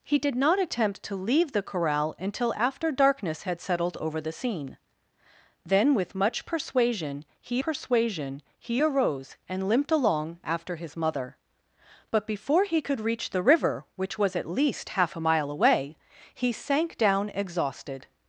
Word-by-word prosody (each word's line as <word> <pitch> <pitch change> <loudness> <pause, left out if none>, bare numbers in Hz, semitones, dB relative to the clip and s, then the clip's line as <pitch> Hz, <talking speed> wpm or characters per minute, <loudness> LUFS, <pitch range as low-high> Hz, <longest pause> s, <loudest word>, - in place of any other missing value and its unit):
He 290 - +2
did 285 -2 -1
not 300 +9 +4
attempt 230 - -1
to 200 - -5
leave 270 - +2
the 205 -5 0
corral 155 -5 -1
until 205 +6 -2
after 265 +8 0
darkness 270 - +2
had 180 -3 -4
settled 175 -1 -1
over 160 0 -3
the 155 0 -4
scene. 165 - -5 0.9
Then 205 +9 +5
with 195 -5 -1
much 195 +4 0
persuasion 235 - -1 0.2
he 245 +2 -2
persuasion 230 - -1 0.2
he 240 +4 -2
arose 260 - +1
and 190 +1 -3
limped 275 +8 +2
along 170 - +1
after 170 +1 -3
his 165 -2 -10
mother. 160 -6 -2 0.7
But 215 -1 0
before 280 - +2
he 330 -6 +1
could 280 -6 -2
reach 230 +1 -2
the 185 -1 -1
river, 310 +4 +4
which 190 +2 -4
was 195 -3 +1
at 175 - -2
least 265 - 0
half 180 -3 +1
a 165 0 -5
mile 155 -3 +2
away, 145 0 +3 0.4
he 250 -1 0
sank 290 +8 -1
down 205 -1 +3
exhausted. 155 -9 -4
200 Hz, 160 wpm, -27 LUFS, 165-260 Hz, 0.9 s, Then